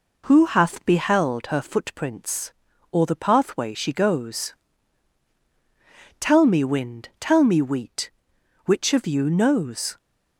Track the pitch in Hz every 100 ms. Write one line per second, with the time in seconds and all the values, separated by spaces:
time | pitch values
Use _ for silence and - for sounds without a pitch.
0 | _ _ - 294 320 190 170 - - 175
1 | - 202 147 120 - 147 - - - -
2 | 139 110 - - - _ _ _ _ 175
3 | 165 160 - 240 - - 117 110 - 147
4 | 208 156 117 110 - _ _ _ _ _
5 | _ _ _ _ _ _ _ _ _ -
6 | - _ - 302 294 165 131 139 120 117
7 | - _ - 320 269 170 131 135 110 -
8 | - _ _ _ _ _ - 208 - 269
9 | 175 139 143 175 240 277 135 113 - -
10 | _ _ _